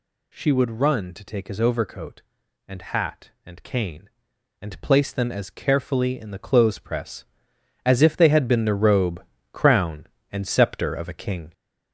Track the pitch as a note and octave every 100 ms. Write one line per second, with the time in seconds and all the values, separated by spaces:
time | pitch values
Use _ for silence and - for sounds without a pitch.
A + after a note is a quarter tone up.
0 | _ _ _ - D3+ C3 B2 A2+ C#3+ C3
1 | F2+ E2 - G2+ - G2+ A#2 A#2+ G#2+ -
2 | D#2 - _ _ _ _ - F#2+ - A2+
3 | F2 - - _ - F2 - B2 G2 D2+
4 | - _ _ _ _ _ G#2 - - C3+
5 | C#3 - B2 G2+ G2 - - C3+ - B2+
6 | B2+ B2+ A2 G2 - B2+ A2+ - - D2+
7 | - - _ _ _ _ _ _ B2+ B2
8 | D#3 - D#3+ D3+ B2 A#2 A2 G2+ G#2+ G2+
9 | F2+ F2 _ _ _ - D3 A#2 E2+ D#2
10 | D2+ _ _ G2 G2 - A#2+ - D#2 D#2+
11 | E2+ - - F2+ D#2+ _ _ _ _